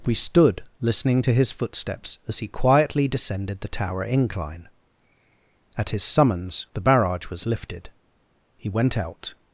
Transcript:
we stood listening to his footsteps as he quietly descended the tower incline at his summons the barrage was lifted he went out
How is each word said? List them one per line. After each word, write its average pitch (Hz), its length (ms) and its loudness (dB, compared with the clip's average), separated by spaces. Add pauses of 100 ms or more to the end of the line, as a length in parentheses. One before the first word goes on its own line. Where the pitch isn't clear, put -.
we 120 120 2
stood - 480 4 (160)
listening 123 440 2
to 123 120 2
his 127 180 4
footsteps - 760 -6
as - 120 -4
he 107 80 -6
quietly 143 600 2
descended 98 540 -2
the - 60 -8
tower 92 360 -4
incline 95 680 -2 (1040)
at 110 140 -4
his - 140 -2
summons 92 720 2
the - 80 -6
barrage 95 480 2
was - 180 -6
lifted 95 440 -8 (680)
he - 100 -12
went 117 300 0
out 87 380 -8 (180)